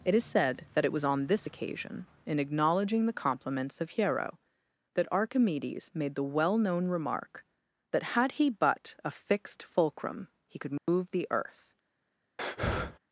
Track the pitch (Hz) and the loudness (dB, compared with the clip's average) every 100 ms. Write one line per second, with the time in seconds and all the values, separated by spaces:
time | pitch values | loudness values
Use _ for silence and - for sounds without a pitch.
0 | - 214 - 208 135 127 - - 147 156 | 4 2 4 2 2 0 -2 0 2 2
1 | 143 139 139 208 - - - - - - | 2 0 2 0 0 -8 -6 -6 -8 -10
2 | 185 _ - 151 143 151 156 180 202 226 | -12 _ -4 -2 0 2 2 2 2 0
3 | 226 220 143 127 - 135 135 - 160 - | 0 0 -2 -2 -4 -4 -4 -6 -4 0
4 | 196 127 - - _ _ _ _ _ - | 0 0 -4 -10 _ _ _ _ _ -2
5 | 170 190 226 262 226 147 127 - - 165 | 0 0 2 2 4 2 -4 -8 -8 -4
6 | 143 139 139 147 165 220 202 175 180 175 | -4 -2 -2 2 2 2 2 0 0 -2
7 | 139 110 - - _ _ _ _ _ 156 | -2 -4 -6 -20 _ _ _ _ _ -2
8 | 160 233 262 - 294 214 147 - - - | 0 0 0 2 0 4 2 2 -6 -8
9 | - - - 202 - - - - 156 - | -8 -8 0 0 0 -18 -2 2 2 0
10 | - - 185 _ _ - 143 143 - 180 | -8 -8 -14 _ _ -10 -6 -4 0 0
11 | 180 180 - 113 - - _ _ _ _ | 0 -4 0 -2 -2 -14 _ _ _ _
12 | _ _ _ - - - - - - - | _ _ _ -10 -10 -2 0 0 -4 -10
13 | _ | _